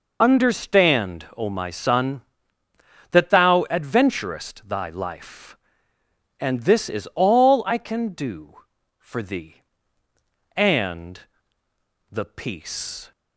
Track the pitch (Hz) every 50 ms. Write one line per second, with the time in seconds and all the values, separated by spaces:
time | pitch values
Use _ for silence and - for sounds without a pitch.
0 | _ _ _ _ 220 247 269 254 254 247 208 - - - - 196 180 165 143 120
1 | 101 92 87 82 - - - - 113 104 98 95 90 90 87 - - 131 123 123
2 | 127 135 139 127 _ _ _ _ _ _ _ _ _ _ _ _ _ _ _ -
3 | _ _ - 175 170 _ 208 185 180 180 180 180 - - - 175 147 139 131 233
4 | 277 269 - - - 92 80 - - - - - - 98 104 98 92 85 80 90
5 | 95 87 85 - - - - - - - - _ _ _ _ _ _ _ _ _
6 | _ _ _ _ _ _ _ _ - 135 127 123 113 165 220 226 - - - 104
7 | 95 - _ 160 185 196 226 247 254 262 277 247 - 185 233 233 _ - 220 233
8 | 233 214 175 - 147 123 95 78 78 - _ - _ _ _ _ _ _ _ _
9 | _ _ - 123 107 90 101 87 78 80 _ _ _ _ _ _ _ _ _ _
10 | _ _ _ _ _ _ _ _ _ _ _ - 208 202 170 123 101 92 85 85
11 | 85 87 92 - - _ _ _ _ _ _ _ _ _ _ _ _ _ _ _
12 | _ _ 104 110 101 _ _ - - 131 95 78 - - - - - - - -
13 | - - _ _ _ _ _